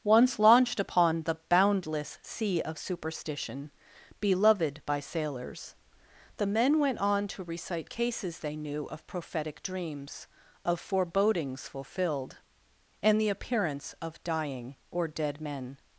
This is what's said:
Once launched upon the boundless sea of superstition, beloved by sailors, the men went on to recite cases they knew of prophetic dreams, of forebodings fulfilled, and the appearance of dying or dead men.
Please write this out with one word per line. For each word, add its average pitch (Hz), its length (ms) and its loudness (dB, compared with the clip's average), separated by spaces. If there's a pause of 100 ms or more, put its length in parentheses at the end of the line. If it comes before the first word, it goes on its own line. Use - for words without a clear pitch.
Once 226 360 6
launched 233 400 6
upon 165 440 2
the 160 140 -2 (120)
boundless 180 720 2
sea 196 380 -2
of 156 160 -6
superstition, 147 920 -6 (500)
beloved 185 640 2
by 147 140 0
sailors, 143 760 -6 (640)
the 208 100 0
men 247 320 2
went 277 180 2
on 202 300 0
to 196 160 -10
recite 170 480 -6
cases 233 500 -4
they 151 160 -4
knew 151 300 -4
of - 220 -12
prophetic 156 540 -6
dreams, 165 680 -8 (360)
of 175 160 0
forebodings 185 880 0
fulfilled, 143 680 -4 (640)
and 214 180 4
the 214 80 2
appearance 196 760 -2
of 165 220 -8
dying 143 520 -4 (140)
or 175 180 -2
dead 147 340 -4
men. 139 360 -6 (200)